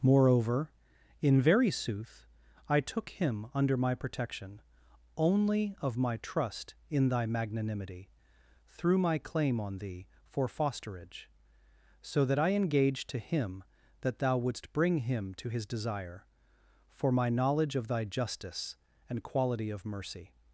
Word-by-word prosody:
Moreover, 130 Hz, +1 st, +6 dB, 0.5 s
in 135 Hz, -3 st, +7 dB
very 200 Hz, -, +7 dB
sooth 110 Hz, -, -5 dB, 0.4 s
I 145 Hz, 0 st, +5 dB
took 220 Hz, -, -4 dB
him 115 Hz, -, -2 dB
under 140 Hz, -1 st, +3 dB
my 125 Hz, 0 st, +2 dB
protection 115 Hz, -6 st, -7 dB, 0.5 s
only 205 Hz, +4 st, +3 dB
of 135 Hz, -5 st, -3 dB
my 125 Hz, -2 st, +1 dB
trust -, -, -4 dB, 0.2 s
in 135 Hz, -3 st, +3 dB
thy 120 Hz, -2 st, 0 dB
magnanimity 105 Hz, -5 st, -4 dB, 0.6 s
through 175 Hz, -, +2 dB
my 170 Hz, -4 st, +2 dB
claim 145 Hz, -8 st, 0 dB
on 100 Hz, -2 st, -5 dB
thee 95 Hz, -2 st, -10 dB, 0.2 s
for 135 Hz, -2 st, -1 dB
fosterage, 115 Hz, -, -5 dB, 0.7 s
so 140 Hz, -, +1 dB
that 135 Hz, +2 st, +2 dB
I 160 Hz, +5 st, +4 dB
engaged 145 Hz, -9 st, +2 dB
to 125 Hz, -, -4 dB
him 110 Hz, -, -3 dB, 0.4 s
that 130 Hz, -3 st, -2 dB
thou 130 Hz, -2 st, +2 dB
wouldst 125 Hz, -2 st, -4 dB
bring 165 Hz, +2 st, +3 dB
him 115 Hz, -7 st, -3 dB
to 120 Hz, -, -7 dB
his 115 Hz, -3 st, -4 dB
desire, 100 Hz, -6 st, -6 dB, 0.6 s
for 135 Hz, -, 0 dB
my 125 Hz, -1 st, +3 dB
knowledge 140 Hz, +5 st, +2 dB
of 125 Hz, -5 st, -1 dB
thy 115 Hz, -2 st, -1 dB
justice 110 Hz, +3 st, -5 dB, 0.3 s
and 120 Hz, -2 st, -4 dB
quality 120 Hz, -5 st, -1 dB
of 105 Hz, -3 st, -7 dB
mercy. 100 Hz, -4 st, -9 dB
125 Hz, 140 wpm, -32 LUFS, 110-145 Hz, 0.7 s, in